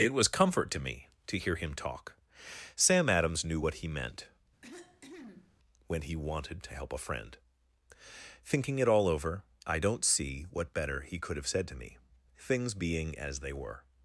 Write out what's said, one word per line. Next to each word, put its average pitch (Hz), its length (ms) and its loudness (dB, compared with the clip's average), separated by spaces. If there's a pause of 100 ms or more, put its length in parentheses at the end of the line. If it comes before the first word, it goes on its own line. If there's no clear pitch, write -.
It 120 120 4
was 139 140 6
comfort - 440 4
to - 80 -4
me 64 280 -6 (200)
to 101 100 -4
hear 87 160 0
him 80 220 -4
talk. - 400 -8 (600)
Sam 180 320 6
Adams 82 380 4
knew 80 160 0
what 76 240 0
he 82 60 -4
meant, 67 400 -6 (1600)
when 82 160 -2
he 76 140 -6
wanted 78 480 -6
to - 100 -14
help 64 180 -8
a - 140 -6
friend; 55 320 -8 (1040)
thinking 135 360 -2
it 123 80 6
all 104 200 8
over 82 360 0 (240)
I 82 100 0
don't 101 260 2
see 69 460 0
what - 240 -4
better 69 280 -2
he 87 180 -8
could 76 180 -6
have - 160 -6
said 92 140 0
to - 80 -12
me 57 240 -16 (400)
things 123 340 -2
being 82 460 -2
as 69 200 -6
they 69 140 -8
were. 57 320 -10 (180)